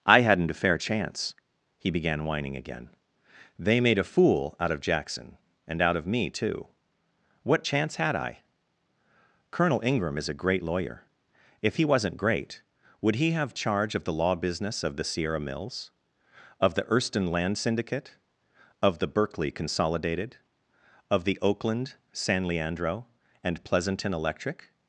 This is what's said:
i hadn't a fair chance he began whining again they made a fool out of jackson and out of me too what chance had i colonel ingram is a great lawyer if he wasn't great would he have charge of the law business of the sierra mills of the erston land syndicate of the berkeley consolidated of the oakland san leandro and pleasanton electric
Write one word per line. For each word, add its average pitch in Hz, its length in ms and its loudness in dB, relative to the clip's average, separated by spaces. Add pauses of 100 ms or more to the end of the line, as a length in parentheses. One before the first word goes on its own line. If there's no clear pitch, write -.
i 113 160 10
hadn't 90 300 4
a 78 40 -6
fair 87 240 0
chance - 560 -6 (420)
he 95 140 -2
began 80 340 -2
whining 73 300 -4
again 62 340 -12 (680)
they 107 220 2
made 117 200 4
a 92 40 0
fool 85 560 4
out 85 120 0
of 76 100 -2
jackson 73 560 -4 (300)
and 85 140 -2
out 85 140 4
of 82 120 -2
me 101 220 0
too - 380 -6 (760)
what 156 220 0
chance 147 340 -2
had 156 180 -2
i 117 280 -6 (1080)
colonel 165 320 2
ingram 101 340 0
is 76 120 -6
a 78 40 -6
great 90 300 0
lawyer 82 440 -6 (560)
if 107 160 0
he 160 80 2
wasn't 113 320 2
great 95 440 -2 (400)
would 107 140 4
he 160 160 2
have 151 220 -2
charge 107 420 -2
of 90 80 -2
the 87 100 -2
law 85 220 2
business 90 480 -4
of 73 140 -4
the 78 60 -4
sierra 80 360 -2
mills 73 520 -10 (680)
of 92 160 2
the - 80 2
erston 107 460 0
land 87 280 0
syndicate 117 600 -4 (680)
of 92 160 4
the 87 80 0
berkeley 85 440 0
consolidated 85 840 -2 (720)
of 92 160 2
the 98 160 2
oakland 110 540 0 (160)
san 92 340 0
leandro 85 640 -2 (360)
and 87 200 -2
pleasanton 95 500 0
electric 80 580 -6 (180)